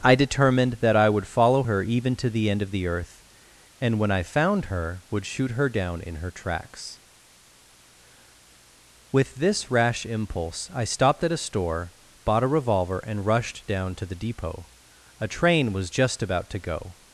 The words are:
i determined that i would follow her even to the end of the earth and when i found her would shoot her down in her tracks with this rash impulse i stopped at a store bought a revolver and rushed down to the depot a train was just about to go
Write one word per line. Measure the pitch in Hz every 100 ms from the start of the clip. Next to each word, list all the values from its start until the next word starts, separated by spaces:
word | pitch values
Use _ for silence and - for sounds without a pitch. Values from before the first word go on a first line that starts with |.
i | 127
determined | 131 139 - 139 127 127 117
that | 113
i | 107 107
would | 104 95
follow | - 117 135
her | 123 98
even | 107 120 127 127
to | 123
the | 110 107
end | 101
of | 98
the | 98
earth | 90 87 90 - - - - - - -
and | 123 110
when | 104
i | 95
found | 87 147 170 202
her | 123 92 82 92 -
would | 107
shoot | 95 - 131
her | 117 143
down | 113 90 85
in | - 80
her | 90
tracks | - 92 82 - - - - - - - - - - - - - - - - - - - - _ - - - -
with | 135 131 127
this | 175 208 -
rash | 123 117 113
impulse | - 113 107 92 82 - -
i | 131
stopped | 110 - 135 147
at | 170
a | 165
store | - 107 87 80 87 - - -
bought | - 110
a | 131
revolver | 156 123 98 90 92 -
and | 107
rushed | 98 117 117 -
down | - 95 92
to | 87
the | 92
depot | 90 110 117 82 82 87 - - - - -
a | 110
train | - 170 165 123
was | 98 92
just | - 131 -
about | 98 90 -
to | 98
go | 87 80 92 - -